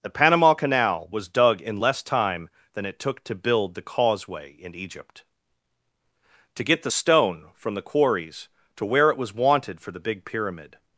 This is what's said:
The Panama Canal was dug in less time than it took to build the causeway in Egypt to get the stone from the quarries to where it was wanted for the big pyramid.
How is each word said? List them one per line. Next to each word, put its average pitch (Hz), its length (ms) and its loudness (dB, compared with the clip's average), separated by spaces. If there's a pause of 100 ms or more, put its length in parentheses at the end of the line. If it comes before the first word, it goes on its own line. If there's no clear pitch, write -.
The 104 60 -8
Panama 160 460 6
Canal 117 580 0
was 101 160 -6
dug 120 320 2
in 104 220 -6
less 123 240 0
time 92 480 -2 (240)
than 101 100 -6
it 98 140 -10
took - 260 -6
to 113 100 -6
build 101 380 0
the 87 80 -12
causeway 95 720 -2
in 87 220 -16
Egypt 85 500 -16 (1300)
to 127 100 -8
get 160 200 0
the 123 80 -4
stone 101 680 2
from 107 200 -8
the 98 80 -6
quarries 104 680 -2 (280)
to 107 100 -6
where 143 240 4
it - 80 -2
was 113 160 -8
wanted 123 460 0
for - 120 -14
the 87 80 -12
big 104 240 -6
pyramid. 90 540 -8 (200)